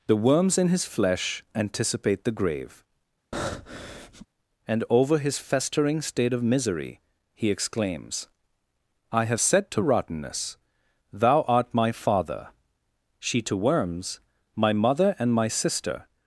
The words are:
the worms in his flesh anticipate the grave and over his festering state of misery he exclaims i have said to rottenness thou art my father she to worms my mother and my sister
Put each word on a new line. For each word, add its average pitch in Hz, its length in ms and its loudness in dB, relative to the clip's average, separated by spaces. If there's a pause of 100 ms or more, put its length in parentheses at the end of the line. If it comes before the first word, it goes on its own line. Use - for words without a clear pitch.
the 110 80 4
worms 147 420 4
in 180 120 2
his 175 160 0
flesh - 580 2 (100)
anticipate 107 680 0
the 123 80 0
grave 82 520 -4 (1800)
and 110 220 -2
over 135 300 4
his 139 200 -2
festering 147 640 -2
state 123 320 -2
of 120 100 -2
misery 104 580 -2 (320)
he 107 180 -2
exclaims 90 760 -6 (840)
i 113 140 2
have 113 160 0
said 196 320 2
to 196 120 0
rottenness 82 760 -2 (540)
thou 120 320 4
art 120 300 0
my 113 180 2
father 85 580 -2 (720)
she - 240 -4
to 110 120 -2
worms 95 680 -2 (340)
my 107 180 2
mother 139 460 2
and 120 140 0
my 113 140 2
sister - 600 -6 (200)